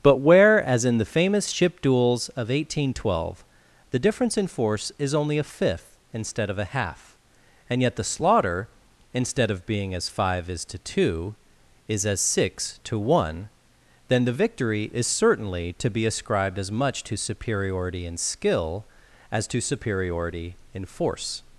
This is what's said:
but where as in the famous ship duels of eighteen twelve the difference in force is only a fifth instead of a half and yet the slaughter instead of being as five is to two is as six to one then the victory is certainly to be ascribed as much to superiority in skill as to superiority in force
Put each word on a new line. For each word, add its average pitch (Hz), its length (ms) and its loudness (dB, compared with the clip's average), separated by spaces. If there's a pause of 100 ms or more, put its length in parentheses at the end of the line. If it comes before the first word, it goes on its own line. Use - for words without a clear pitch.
but 135 160 8
where 190 420 8
as 123 220 2
in 123 140 4
the 110 80 4
famous 190 440 0
ship - 300 0
duels 123 500 4
of 117 200 -6
eighteen 143 440 -2
twelve 85 500 -2 (480)
the 131 80 0
difference 220 380 2
in 202 100 0
force 107 500 -2
is 139 160 -2
only 151 240 0
a 147 60 0
fifth - 480 -4 (220)
instead 110 360 -4
of 98 100 -4
a 104 60 -2
half 95 420 -6 (640)
and 123 120 0
yet 123 140 2
the 107 80 -4
slaughter 113 640 0 (460)
instead 123 360 0
of 92 160 -4
being 101 300 -4
as 87 140 -6
five 92 400 -2
is 90 160 -8
to - 140 -14
two 101 560 -2 (520)
is 104 180 -2
as 98 140 0
six - 640 -2
to 110 160 -4
one 101 480 0 (600)
then 123 160 4
the 123 80 0
victory 117 600 -2
is 120 140 -2
certainly 92 680 0
to - 140 -4
be 110 160 0
ascribed 98 540 -2
as 98 140 -6
much 127 320 -2
to 107 120 -6
superiority 92 920 -4
in 85 100 -8
skill 101 680 -2 (440)
as 110 160 -2
to 123 140 -2
superiority 87 960 -4 (180)
in 95 100 -8
force - 600 -6 (140)